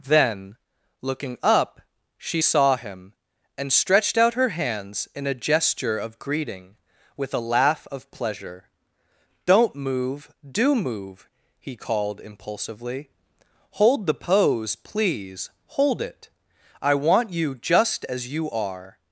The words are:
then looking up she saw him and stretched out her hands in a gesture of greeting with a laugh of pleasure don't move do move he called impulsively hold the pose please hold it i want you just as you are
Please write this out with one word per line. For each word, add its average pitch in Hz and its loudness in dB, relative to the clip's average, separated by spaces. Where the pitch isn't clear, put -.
then 117 2
looking 131 -4
up 180 2
she - -4
saw 139 4
him 95 -14
and 139 -4
stretched - 2
out 233 4
her 247 0
hands 110 -6
in 143 -6
a 139 -2
gesture 131 0
of 113 -8
greeting 110 -6
with 135 -4
a 127 0
laugh 123 2
of 135 -12
pleasure 98 -8
don't 208 6
move 135 -4
do 247 2
move 104 -4
he 131 -10
called 104 -2
impulsively 113 -10
hold 220 4
the 151 2
pose 143 2
please 113 -6
hold 277 0
it - -8
i 143 2
want 185 2
you 160 -2
just 180 2
as 123 -6
you 151 -4
are 95 -6